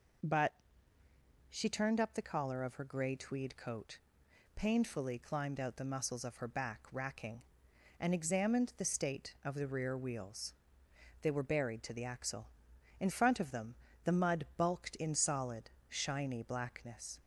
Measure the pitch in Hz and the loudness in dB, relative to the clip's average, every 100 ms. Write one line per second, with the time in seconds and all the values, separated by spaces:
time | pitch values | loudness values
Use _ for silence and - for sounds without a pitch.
0 | _ _ 156 151 147 _ _ - - _ | _ _ 2 4 4 _ _ -20 -20 _
1 | - - - - - - 214 - 214 226 | -20 -20 -20 -20 -14 -2 -2 2 2 2
2 | 220 - - 160 135 127 127 - 135 135 | 2 -2 -4 -2 -2 -2 -4 -4 -6 0
3 | 131 131 - 139 131 - - 113 - - | 0 -2 -6 -4 -4 -6 -8 -8 -10 -18
4 | _ _ _ - - - 214 226 226 156 | _ _ _ -20 -14 -2 2 4 2 0
5 | 131 120 - 151 143 139 127 - 135 135 | -2 -4 -2 -2 -2 -2 -4 -2 -4 -2
6 | - 123 123 - 117 139 127 107 - 131 | -2 -4 -6 -6 -6 -2 -4 -6 -8 -6
7 | 135 - 113 113 - - - - - - | -6 -6 -10 -10 -18 -20 -20 -20 -20 -4
8 | 170 180 160 190 208 240 247 - 160 - | 0 2 2 2 4 4 2 0 -2 0
9 | 147 135 - - 139 139 139 135 127 131 | 0 -2 -8 -8 -6 -2 0 0 0 0
10 | 131 117 95 110 - - _ - - - | -2 -4 -6 -8 -10 -10 _ -20 -20 -20
11 | - - 160 143 131 151 127 113 - 117 | -20 -2 0 2 2 2 2 -2 -6 -6
12 | 120 120 - 110 110 - - - - - | -6 -4 -6 -6 -10 -18 -20 -20 -20 0
13 | 190 - 240 247 151 123 110 - - - | 0 6 6 6 0 -2 -6 -12 -20 -2
14 | - 180 180 180 143 - 175 180 - - | 4 6 6 2 -2 2 2 2 -6 -4
15 | 160 147 - 143 127 113 - - - - | 0 2 2 2 -2 -6 -10 -20 -10 -4
16 | - 139 139 120 113 123 120 - 117 110 | -2 0 -2 -4 -4 -4 -4 -6 -12 -12
17 | - - | -12 -12